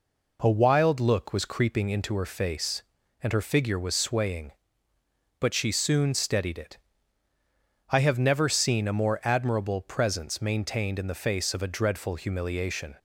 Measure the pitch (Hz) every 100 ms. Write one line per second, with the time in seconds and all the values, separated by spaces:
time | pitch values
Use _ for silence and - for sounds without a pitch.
0 | _ _ _ _ 117 107 123 139 160 139
1 | 120 107 - 101 - - 117 117 101 101
2 | - 104 92 - 92 78 - - _ _
3 | _ _ 113 107 - 151 123 95 90 -
4 | - 113 104 87 73 _ _ _ _ _
5 | _ _ _ _ 127 - 117 - - 147
6 | 143 131 - 104 90 82 78 - _ _
7 | _ _ _ _ _ _ _ _ _ 135
8 | 143 127 131 139 156 - - 117 104 104
9 | 107 110 117 123 123 110 104 98 - -
10 | 117 90 78 - 107 107 101 117 101 98
11 | 95 90 117 95 - 95 95 - 110 95
12 | - 85 104 92 87 87 92 - 78 69